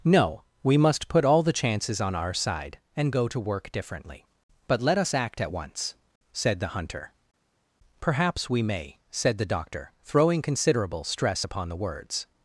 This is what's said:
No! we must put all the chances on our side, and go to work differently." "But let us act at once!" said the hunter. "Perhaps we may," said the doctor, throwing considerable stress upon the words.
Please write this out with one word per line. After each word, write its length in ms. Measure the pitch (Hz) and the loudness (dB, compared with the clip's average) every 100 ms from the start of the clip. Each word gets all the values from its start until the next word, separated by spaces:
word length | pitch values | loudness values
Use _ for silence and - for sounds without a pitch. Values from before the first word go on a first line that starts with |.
No! 400 | 165 180 90 78 _ _ | 6 6 4 -2 _ _
we 140 | 135 143 | 2 6
must 320 | 156 - - | 6 2 2
put 160 | 170 | 4
all 180 | 139 160 | 6 6
the 100 | 165 | 4
chances 480 | - 123 104 - 107 | 0 0 0 -2 -2
on 140 | 98 | -2
our 180 | 90 87 | -2 -2
side, 460 | 90 - 82 71 - _ | -2 -4 -4 -8 -16 _
and 160 | - 147 | -4 -2
go 160 | 127 117 | 0 -2
to 120 | 127 | -2
work 320 | 104 98 - | -4 -6 -6
differently." 540 | 110 - 85 - - _ _ _ _ - | -8 -8 -12 -12 -18 _ _ _ _ -2
"But 140 | 120 | 2
let 160 | 131 185 | 2 2
us 160 | 175 | 0
act 300 | 139 117 - | -2 -4 -4
at 100 | 85 | -4
once!" 460 | 87 73 - - - _ _ _ | -4 -8 -8 -8 -10 _ _ _
said 280 | - 120 95 | -2 0 0
the 140 | 95 | -2
hunter. 400 | 95 82 73 73 _ _ _ _ _ _ _ _ _ | -4 -6 -10 -12 _ _ _ _ _ _ _ _ _
"Perhaps 480 | - 139 175 - - | -2 0 0 -2 -2
we 120 | 120 | 0
may," 380 | 107 95 78 _ _ | 0 -2 -6 _ _
said 280 | - 131 104 | -2 -2 0
the 80 | |
doctor, 480 | 98 92 78 80 - _ | -2 -2 -4 -12 -12 _
throwing 380 | - 147 165 170 | 0 2 4 2
considerable 640 | 147 139 - 123 95 82 | -2 0 2 2 0 -4
stress 400 | 76 - 120 95 | -6 -2 -2 -2
upon 260 | 95 101 87 | -6 -6 -6
the 60 | |
words. 500 | 85 98 73 - - - _ | -6 -6 -6 -8 -10 -10 _